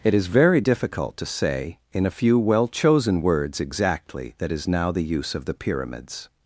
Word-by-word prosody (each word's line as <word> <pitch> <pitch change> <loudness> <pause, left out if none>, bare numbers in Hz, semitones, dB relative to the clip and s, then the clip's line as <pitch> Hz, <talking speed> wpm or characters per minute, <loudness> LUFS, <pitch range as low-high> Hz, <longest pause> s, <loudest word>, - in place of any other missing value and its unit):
It 110 -1 +4
is 100 -2 +2
very 145 - +6
difficult 125 -3 -1
to - - -7
say - - -3
in 95 0 0
a - - -1
few 120 +4 +3
well 110 +1 +3
chosen 120 - +2
words 75 -5 0
exactly 65 -3 -4
that 85 - -5
is 80 -2 -5
now 90 -1 0
the 90 -2 -2
use 80 -3 -3
of - - -7
the - - -5
Pyramids. 65 -3 -7
95 Hz, 195 wpm, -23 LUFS, 80-120 Hz, -, very